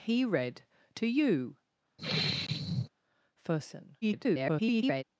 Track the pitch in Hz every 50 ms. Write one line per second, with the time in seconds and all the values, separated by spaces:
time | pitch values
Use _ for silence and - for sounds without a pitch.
0 | - 220 233 247 262 233 185 139 127 123 123 - _ _ _ _ _ _ _ -
1 | 226 233 240 294 302 269 180 135 127 113 - _ _ _ _ _ _ _ _ -
2 | - - - - - - - - - - - - - - - - - - _ _
3 | _ _ _ _ _ _ _ _ _ - 165 151 - - - 147 - - - _
4 | 226 214 208 - - 262 175 131 135 143 160 151 220 226 240 220 214 - 139 135
5 | 131 _ _